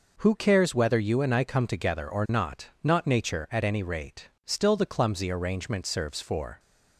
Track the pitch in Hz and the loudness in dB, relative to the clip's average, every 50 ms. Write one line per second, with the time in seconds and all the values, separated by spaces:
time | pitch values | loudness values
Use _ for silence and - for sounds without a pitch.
0 | _ _ _ - - 208 220 _ - 208 202 190 185 156 - 120 117 113 120 113 | _ _ _ 2 4 4 4 _ 4 4 6 6 4 4 2 2 2 4 4 2
1 | 104 101 113 131 143 131 120 120 135 - - 135 120 - - 82 - 92 82 80 | 2 2 0 0 2 2 2 0 0 0 0 0 0 0 -2 -2 -2 -2 -2 -2
2 | 73 - 90 104 107 107 113 117 95 76 67 - - - _ _ - 147 170 170 | -6 -4 -2 -2 -2 0 0 -2 -2 -4 -6 -14 -18 -20 _ _ 0 2 2 2
3 | - 147 127 117 - - - 82 76 - - 113 107 104 104 107 95 87 85 80 | 2 2 0 0 0 -2 -6 -6 -6 -4 -2 -2 0 0 -2 -2 -4 -4 -6 -6
4 | 76 67 _ - - - _ _ _ - - - - 208 214 196 190 - - - | -8 -10 _ -20 -20 -20 _ _ _ -8 -2 2 2 2 4 2 0 -2 0 0
5 | 127 110 104 87 98 90 90 90 87 90 95 92 - - 110 92 90 - - 92 | 0 0 0 -2 -2 -4 -2 -2 -2 -2 -4 -4 -4 -4 -6 -4 -4 -4 -4 -4
6 | 80 76 - - - - 95 80 71 58 - - _ _ _ _ _ _ _ | -4 -4 -8 -10 -6 -4 -4 -4 -4 -6 -12 -16 _ _ _ _ _ _ _